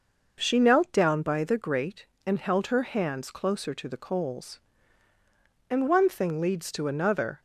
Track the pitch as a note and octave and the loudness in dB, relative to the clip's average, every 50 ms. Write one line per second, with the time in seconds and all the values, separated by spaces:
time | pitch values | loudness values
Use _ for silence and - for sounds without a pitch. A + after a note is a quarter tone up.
0 | _ _ _ _ _ _ _ - - - A#3+ B3 B3 A#3 B3 D4+ F4 _ - G3+ | _ _ _ _ _ _ _ -6 -4 0 2 6 6 6 6 6 4 _ 2 2
1 | F3+ D#3 D3+ D3+ D#3 D#3+ D3+ D3+ D#3 - A#3 A3 - E3 C#3+ B2+ C3 F3+ - - | 4 4 2 0 0 -2 0 -2 0 -2 -2 -2 0 -2 0 0 -2 -4 -8 -14
2 | - _ _ _ _ F#3+ G3 - - G#3 F3+ F#3+ F#3+ - B3 B3 B3+ - - A3+ | -20 _ _ _ _ -2 -2 -2 0 0 0 0 2 2 0 0 -2 -2 -2 -2
3 | F3+ D3+ C3+ C3 C3 - - - - F#3+ G3+ - - D#3+ C#3 - - C3+ B2+ - | -2 -2 -4 -6 -10 -12 -10 -4 -2 -2 -2 -2 -4 -8 -8 -8 -8 -10 -10 -10
4 | - - F#3 F#3 E3+ C3+ B2 C3+ - - - _ _ _ _ _ _ _ _ _ | -8 -6 -4 -4 -4 -4 -6 -10 -12 -16 -20 _ _ _ _ _ _ _ _ _
5 | _ _ _ _ _ _ _ _ _ _ _ _ _ _ B3+ C4 C4+ C4+ E4+ F#4 | _ _ _ _ _ _ _ _ _ _ _ _ _ _ -2 -2 0 2 4 4
6 | F#4+ F#4 - - F#3+ F3 D#3 D#3 E3+ F3+ G3 F3 - - - - D3+ C#3+ C#3 D3 | 4 2 2 0 -2 -2 0 0 0 0 -2 -2 -6 -10 -8 -4 -4 -2 -2 0
7 | E3+ G3+ G#3 D3 A#2+ - - - | 0 0 0 0 -2 -4 -6 -10